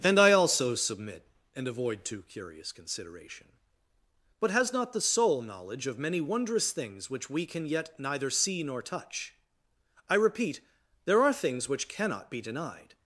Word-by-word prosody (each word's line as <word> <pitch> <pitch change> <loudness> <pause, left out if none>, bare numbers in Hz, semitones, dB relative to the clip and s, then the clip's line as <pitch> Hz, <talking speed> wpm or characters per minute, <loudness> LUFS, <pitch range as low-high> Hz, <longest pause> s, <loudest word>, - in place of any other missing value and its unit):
"And 195 +2 +7
I 200 0 +11
also 160 -10 +6
submit, 105 -2 -3 0.3
and 130 -1 -6
avoid 120 -5 -4
too 105 -2 -7
curious 80 -3 -11
consideration. - - -11 0.9
But 220 - +2
has 250 +2 +3
not 250 -1 -2
the 215 - -2
soul 230 - +4
knowledge 105 +4 -10
of 135 -1 -5
many 160 +4 -1
wondrous 220 +4 0
things 100 - -8
which 130 -1 -7
we 160 +5 -2
can 165 -1 -7
yet 160 0 -4
neither 135 0 -3
see 175 +6 +2
nor 130 -5 -6
touch? - - -8 0.7
I - - +5
repeat, 220 +2 +2 0.5
there - - +6
are 285 +1 +6
things 125 - -3
which 140 - -2
cannot 215 +1 -4
be 120 -3 -6
denied." 115 0 -9
145 Hz, 165 wpm, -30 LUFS, 120-205 Hz, 0.9 s, I